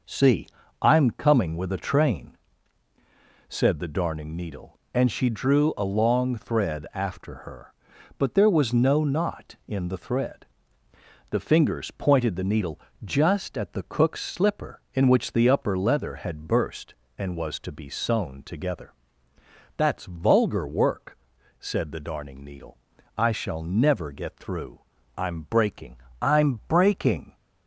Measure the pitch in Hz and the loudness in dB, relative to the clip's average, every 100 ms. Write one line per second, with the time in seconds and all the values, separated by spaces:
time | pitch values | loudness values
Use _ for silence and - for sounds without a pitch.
0 | - - 139 104 - _ _ _ 110 156 | -14 2 4 4 -4 _ _ _ 4 6
1 | 131 - 147 143 85 80 90 90 - 139 | 4 2 4 4 2 -2 -4 -4 0 2
2 | 151 82 62 _ _ _ _ _ _ _ | 2 -2 -8 _ _ _ _ _ _ _
3 | _ _ _ _ _ - 117 78 85 76 | _ _ _ _ _ 0 2 2 -4 -2
4 | 87 78 76 82 85 - 104 _ _ 123 | -2 -4 -6 -6 -8 -10 -16 _ _ 2
5 | 127 - 127 110 131 143 147 - 98 101 | 2 2 -2 0 2 2 2 0 -2 2
6 | 113 123 127 120 - 113 92 76 76 98 | 2 2 0 -4 -2 0 0 -2 -6 -6
7 | 98 - - - - 64 - _ _ - | -6 -6 -14 -12 -12 -14 -18 _ _ -20
8 | - - 139 - 214 165 120 117 131 147 | -20 -4 0 4 4 4 2 2 4 2
9 | 151 143 170 - - - - 101 87 - | 2 0 -4 -6 -20 -20 -8 -4 -4 -6
10 | - 127 127 - - _ _ _ _ _ | -4 -2 -2 -8 -20 _ _ _ _ _
11 | _ - _ 101 - 165 131 73 - - | _ -20 _ -6 2 4 4 0 -8 -4
12 | - 139 113 90 95 107 90 76 _ _ | 2 4 2 -2 0 0 -2 -6 _ _
13 | 98 135 160 196 - 127 101 104 - - | -4 0 2 0 -4 -8 -6 -6 -8 0
14 | 156 - - - 202 - - - _ - | 0 0 -12 0 0 0 -14 -14 _ 2
15 | 131 123 - 117 120 135 107 92 101 139 | 4 4 2 2 2 2 0 0 0 0
16 | 80 73 98 78 78 117 98 - - _ | -4 -8 -8 -8 0 0 0 -6 -20 _
17 | _ - 98 85 80 - - 73 71 - | _ -6 -6 -4 -6 -6 -10 -10 -12 -8
18 | - 113 76 67 - 78 90 87 - _ | -2 -2 -2 -10 -12 -6 -6 -6 -12 _
19 | _ _ _ _ _ - _ - 156 - | _ _ _ _ _ -20 _ -2 -2 -2
20 | - 85 101 196 208 101 71 80 131 - | -10 -2 4 4 4 -2 -4 0 0 -2
21 | - _ _ _ _ _ - 101 80 82 | -14 _ _ _ _ _ -6 -4 -4 -6
22 | 76 78 71 67 71 71 62 _ _ _ | -6 -8 -8 -14 -14 -14 -18 _ _ _
23 | _ - 117 110 - 82 82 98 147 117 | _ -2 -2 -2 -4 -4 -2 2 2 2
24 | 76 69 82 _ - 87 69 58 _ _ | -4 -8 -10 _ -8 -6 -6 -14 _ _
25 | _ - 92 85 76 113 107 - 71 - | _ -6 -6 -6 -2 0 0 -4 -18 -18
26 | - - 123 151 151 120 - 165 196 196 | -20 -4 0 2 2 -2 0 4 4 2
27 | 131 87 - _ _ _ | 0 -2 -6 _ _ _